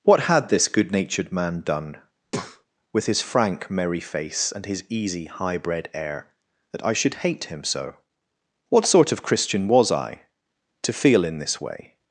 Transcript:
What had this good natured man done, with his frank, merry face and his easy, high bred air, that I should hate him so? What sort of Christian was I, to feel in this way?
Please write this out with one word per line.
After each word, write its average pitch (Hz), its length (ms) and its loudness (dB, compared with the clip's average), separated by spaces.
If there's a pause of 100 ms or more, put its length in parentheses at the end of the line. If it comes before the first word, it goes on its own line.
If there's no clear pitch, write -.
What 190 180 8
had 147 280 2
this - 180 4
good 95 240 0
natured 95 400 -2
man 85 300 -4
done, 76 360 -4 (960)
with 107 140 0
his - 160 0
frank, 107 480 0
merry 90 300 -2
face - 540 -6
and 98 120 -10
his 95 220 -6
easy, 95 380 -4
high 90 300 -4
bred 82 380 -4
air, 76 320 -6 (460)
that - 120 -10
I 113 80 0
should - 220 -2
hate - 300 -4
him 76 180 -12
so? 67 320 -6 (760)
What 226 160 4
sort - 280 6
of 107 100 -4
Christian 101 460 0
was 117 240 4
I, 65 300 -4 (600)
to 113 100 -4
feel 113 320 4
in 80 140 -6
this - 220 -6
way? 50 320 -12 (180)